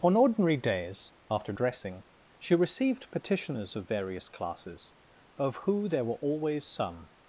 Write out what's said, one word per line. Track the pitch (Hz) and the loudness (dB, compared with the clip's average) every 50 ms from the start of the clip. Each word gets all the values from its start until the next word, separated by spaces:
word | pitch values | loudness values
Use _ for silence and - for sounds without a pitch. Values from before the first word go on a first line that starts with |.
| - | 6
On | 175 185 | 6 8
ordinary | 226 262 269 220 - 185 165 156 | 8 6 6 6 4 4 4 4
days, | 135 - 123 98 92 85 87 95 - - - - - - _ | 4 2 0 0 0 -2 -4 -6 -8 -10 -10 -12 -20 -4 _
after | 110 101 - - | -2 -2 0 -4
dressing, | 101 - 123 127 123 - - 98 92 92 - - - - - _ - | -2 0 0 0 0 -2 -8 -8 -10 -10 -16 -20 -20 -20 -20 _ -20
she | _ - - 175 | _ 0 2 4
received | 170 180 - - - 262 269 247 - - - | 4 4 0 2 0 2 0 0 -2 -6 -8
petitioners | - - - - 202 180 - - 143 117 101 - - | -8 -8 -2 -2 -2 -2 -2 -6 -6 -6 -4 -4 -6
of | 107 92 | -6 -4
various | - 110 101 98 95 92 90 - - | -2 -2 -2 -2 -4 -4 -6 -8 -10
classes, | - - 92 85 85 - - 92 85 - - - - _ _ _ - - - - _ | -8 -6 -6 -6 -4 -6 -10 -10 -10 -10 -10 -10 -12 _ _ _ -20 -20 -20 -20 _
of | - 143 135 123 - - | -2 -2 -2 -2 -2 -2
who | 196 202 202 208 202 | 0 0 0 0 0
there | 160 139 120 | 0 0 0
were | 113 113 | -2 -2
always | - - 143 151 151 156 151 151 147 - | -2 0 -2 0 0 0 -2 -2 -2 -2
some. | - - - 113 90 87 82 82 - - _ _ | -4 -2 -2 -4 -4 -6 -12 -16 -20 -20 _ _